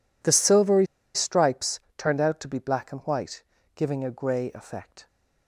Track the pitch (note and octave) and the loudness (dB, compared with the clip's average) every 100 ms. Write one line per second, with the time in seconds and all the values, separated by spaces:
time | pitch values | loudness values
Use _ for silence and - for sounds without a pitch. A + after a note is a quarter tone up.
0 | _ _ - - - G3+ G3+ G3 F#3+ _ | _ _ 0 2 6 4 6 2 2 _
1 | _ - - F3+ D3+ B2+ - - _ - | _ -6 -2 2 2 0 -8 -8 _ -6
2 | D#3 C#3+ D3+ D#3 C#3 C3+ C3+ C3 - C#3 | -2 0 0 -2 -8 -8 -4 -4 -4 -12
3 | C#3 C#3 F#2 - _ _ _ - D3 C#3 | -6 -6 -6 -14 _ _ _ -6 -4 -2
4 | C3 A#2 C3+ B2+ B2 - - G#2+ - - | -6 -4 -2 -2 -4 -10 -12 -14 -14 -20
5 | - _ _ _ | -20 _ _ _